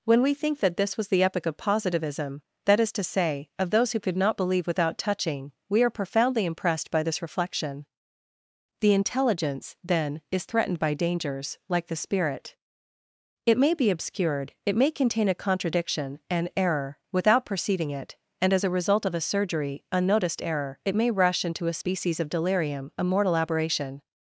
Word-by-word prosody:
When 230 +2 +6
we 280 +1 +4
think 300 0 -2
that 185 -4 +2
this 200 0 0
was 215 -2 -3
the 185 -1 +4
epoch 185 -2 +1
of 160 -2 -2
positivism 160 -9 -1 0.2
that 205 +2 +6
is 225 -2 +2
to 200 - -2
say, 160 -6 -1
of 190 -1 -1
those 225 +5 +3
who 225 - -1
could 185 -3 -3
not 200 +4 +2
believe 185 -2 0
without 170 -1 +1
touching, 160 -10 -2 0.2
we 215 +4 +5
are 240 - +3
profoundly 225 +2 +1
impressed 165 -1 -1
by 160 -1 +1
this 165 +2 -2
reflection: 160 -4 -4 0.9
The 210 -1 +5
intelligence, 195 - 0
then, 160 -4 -1
is 185 -2 -1
threatened 220 -7 0
by 155 -2 +1
dangers, 150 -4 -3
like 175 -1 0
the 165 - -5
spirit. 160 -3 -2 0.9
It 230 0 +5
may 295 +6 +5
be 250 -10 +3
obscured, 160 -5 -2
it 200 - +1
may 260 +6 +5
contain 235 -8 +1
a 185 - +2
contradiction, 170 -7 -1
an 175 0 0
"error," 145 -7 0
without 215 +7 +4
perceiving 185 -5 -1
it, 140 -2 -8 0.2
and 185 +1 +4
as 190 - +3
a 185 -2 +1
result 200 +4 +2
of 190 - 0
a 170 - -2
surgery 160 -7 -2
unnoticed 185 -1 +2
error 145 -4 -3
it 195 0 -1
may 235 +3 +3
rush 180 -4 +3
into 170 0 -3
a 165 -1 -2
species 180 -2 -2
of 155 - -3
delirium, 160 -5 -1
a - - -2
mortal 185 0 +2
aberration. 160 -4 -1
180 Hz, 180 wpm, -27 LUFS, 160-205 Hz, 0.9 s, When